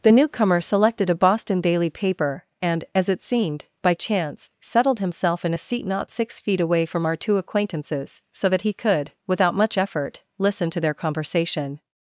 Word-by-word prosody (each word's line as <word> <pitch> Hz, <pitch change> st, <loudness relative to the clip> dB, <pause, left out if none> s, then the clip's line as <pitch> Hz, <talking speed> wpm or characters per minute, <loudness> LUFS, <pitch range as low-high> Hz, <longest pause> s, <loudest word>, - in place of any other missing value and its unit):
The 220 Hz, -, +8 dB
newcomer 220 Hz, -, +5 dB
selected 205 Hz, 0 st, +2 dB
a 175 Hz, -, +4 dB
Boston 190 Hz, +1 st, +3 dB
daily 170 Hz, -1 st, +2 dB
paper, 155 Hz, -6 st, -2 dB, 0.2 s
and, 165 Hz, -2 st, -1 dB
as 190 Hz, 0 st, +3 dB
it 185 Hz, -, +1 dB
seemed, 205 Hz, -12 st, -2 dB, 0.2 s
by 180 Hz, -1 st, +4 dB
chance, 170 Hz, -4 st, -2 dB
settled 245 Hz, 0 st, +2 dB
himself 175 Hz, -2 st, -1 dB
in 170 Hz, -1 st, 0 dB
a 165 Hz, -, -1 dB
seat 240 Hz, +3 st, -4 dB
not 195 Hz, 0 st, -3 dB
six 230 Hz, 0 st, -3 dB
feet 195 Hz, -3 st, -1 dB
away 165 Hz, -1 st, +2 dB
from 170 Hz, +1 st, -3 dB
our 165 Hz, +1 st, 0 dB
two 205 Hz, +5 st, +1 dB
acquaintances, 170 Hz, -8 st, -3 dB
so 195 Hz, -, 0 dB
that 185 Hz, -1 st, +1 dB
he 215 Hz, 0 st, 0 dB
could, 190 Hz, -9 st, 0 dB, 0.2 s
without 185 Hz, -2 st, +2 dB
much 210 Hz, +1 st, +2 dB
effort, 175 Hz, -7 st, -2 dB, 0.2 s
listen 195 Hz, -3 st, +1 dB
to 170 Hz, +1 st, -2 dB
their 155 Hz, -2 st, +1 dB
conversation. 155 Hz, -2 st, -1 dB
180 Hz, 185 wpm, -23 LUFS, 165-205 Hz, 0.2 s, The